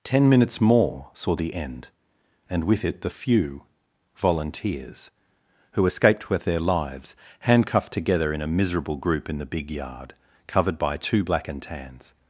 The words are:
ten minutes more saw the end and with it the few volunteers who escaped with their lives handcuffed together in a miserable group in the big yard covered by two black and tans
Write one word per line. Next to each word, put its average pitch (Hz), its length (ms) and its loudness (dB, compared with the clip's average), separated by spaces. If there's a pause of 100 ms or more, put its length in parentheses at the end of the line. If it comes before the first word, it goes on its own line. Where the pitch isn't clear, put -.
ten 135 260 4
minutes 127 300 6
more 101 540 2
saw - 220 -2
the 82 180 -4
end 67 360 -10 (600)
and 87 140 -4
with 98 200 0
it - 180 -4
the 92 80 -4
few 87 560 -2 (520)
volunteers 78 960 -4 (640)
who 95 140 2
escaped - 420 2
with 92 160 -2
their 85 160 0
lives 78 560 -4 (260)
handcuffed 120 520 2
together 80 400 0
in 76 80 -4
a 76 60 -4
miserable 85 500 0
group 78 320 -2
in 76 80 -4
the 73 80 -6
big 73 260 -8
yard 65 440 -10 (320)
covered 90 320 2
by 73 180 0
two 104 260 0
black 82 280 -2
and 71 120 -8
tans 67 520 -14 (160)